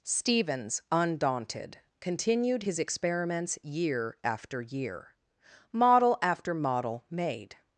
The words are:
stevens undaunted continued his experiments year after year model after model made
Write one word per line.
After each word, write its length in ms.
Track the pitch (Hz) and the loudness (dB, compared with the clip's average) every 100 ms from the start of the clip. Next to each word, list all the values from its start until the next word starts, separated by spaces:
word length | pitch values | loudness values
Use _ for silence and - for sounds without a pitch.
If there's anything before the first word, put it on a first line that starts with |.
stevens 760 | - - - 233 170 131 107 - _ | -4 -2 2 2 2 -4 -4 -8 _
undaunted 840 | 165 170 160 143 127 110 117 - - _ _ | 2 2 2 0 0 -6 -10 -10 -16 _ _
continued 640 | 180 175 220 233 247 254 | -6 -2 0 2 2 0
his 180 | 202 165 | -2 -2
experiments 800 | 156 - 175 175 170 170 170 - | -4 -2 -2 0 0 -2 -4 -6
year 540 | 151 147 170 123 113 - | -6 -2 0 0 -2 -4
after 380 | 117 110 - 131 | -4 -4 -6 -8
year 540 | 117 135 123 90 - _ _ _ - - _ | -6 -6 -6 -8 -14 _ _ _ -20 -20 _
model 440 | 226 247 247 240 - | 2 6 8 6 4
after 320 | 180 175 - | 2 0 -2
model 480 | 165 143 123 123 117 _ | 0 2 2 0 -6 _
made 460 | 170 175 113 104 - _ | -4 -4 -4 -10 -18 _